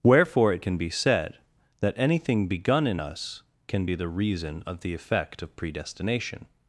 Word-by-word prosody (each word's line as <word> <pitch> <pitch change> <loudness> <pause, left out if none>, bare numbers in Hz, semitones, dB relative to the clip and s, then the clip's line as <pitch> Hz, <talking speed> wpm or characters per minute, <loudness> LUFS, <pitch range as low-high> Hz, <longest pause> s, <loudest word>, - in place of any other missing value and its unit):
Wherefore 125 -4 +8
it 90 - -5
can 90 -3 -2
be 85 0 -3
said - - +2 0.4
that 100 -1 +1
anything 130 - +2
begun 125 - +2
in 90 -8 -1
us 75 -2 -7 0.2
can 95 -2 -1
be 90 0 -1
the 85 -1 -4
reason 85 -4 -3
of 90 -2 -8
the 90 -3 -4
effect 85 0 -2
of - - -11
predestination. 100 +8 -4
95 Hz, 170 wpm, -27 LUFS, 85-120 Hz, 0.4 s, Wherefore